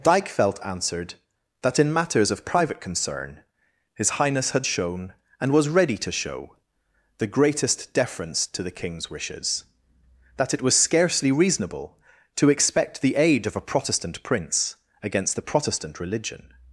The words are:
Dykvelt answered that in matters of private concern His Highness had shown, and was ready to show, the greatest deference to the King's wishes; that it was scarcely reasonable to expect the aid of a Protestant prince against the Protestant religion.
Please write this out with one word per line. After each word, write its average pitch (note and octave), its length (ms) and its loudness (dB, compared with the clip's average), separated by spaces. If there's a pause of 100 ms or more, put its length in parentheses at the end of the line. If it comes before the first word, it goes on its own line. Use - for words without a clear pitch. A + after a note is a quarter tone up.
Dykvelt D#3+ 600 2
answered F2 500 -6 (460)
that B2+ 160 0
in D3+ 160 4
matters D#3+ 380 2
of G2 140 -4
private - 360 0
concern C#2+ 640 -6 (500)
His - 180 0
Highness C#3 400 0
had C3 140 0
shown, F2+ 480 -4 (300)
and C3+ 100 0
was D3 160 4
ready D#3 300 2
to - 140 -6
show, C#2 440 -8 (640)
the A2+ 100 -2
greatest C#3 640 0
deference F2+ 540 -2
to - 180 -8
the F2+ 80 -4
King's E2+ 400 -8
wishes; - 540 -8 (720)
that - 180 0
it B2 80 -4
was B2+ 140 4
scarcely E3 560 2
reasonable G2+ 680 0 (380)
to C#3+ 120 6
expect - 520 2
the C3 160 2
aid C#3+ 280 4
of G#2 120 -2
a G2 100 -6
Protestant - 560 -2
prince - 540 -2 (260)
against G2 320 -2
the - 80 -4
Protestant - 560 -2
religion. G2+ 560 -8 (180)